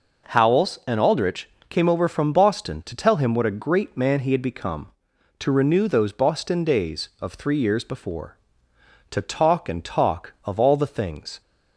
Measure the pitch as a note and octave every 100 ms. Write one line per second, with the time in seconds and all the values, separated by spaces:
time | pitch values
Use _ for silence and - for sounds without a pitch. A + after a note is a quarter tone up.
0 | _ _ - A#2+ A2+ B2+ F#3+ - - A2
1 | C#3 F#3+ F#2 - - _ _ - E3+ E3+
2 | E3+ - D3+ D3+ G3+ F#3 - D#2+ - -
3 | A3 G3 B2+ A#2 A2 G2+ C#3 F3+ G#3 -
4 | C3 C#3 C3 C3 B2+ - F#2+ D#2 G#2+ _
5 | _ _ _ _ - C#3 C#3 F3 G#3+ B2
6 | G#2+ - C3+ D#3+ - F3 D#3+ B2 E2 D2+
7 | - _ F#2+ - C#3+ D3 A2 A2 - C3
8 | - E2 - _ _ _ _ _ _ _
9 | _ G#2 - - D#3+ E3+ - E2+ - -
10 | A#2 E2+ - _ - G2 B2+ C#3+ C#3+ -
11 | F#2+ D2 - - _ _ _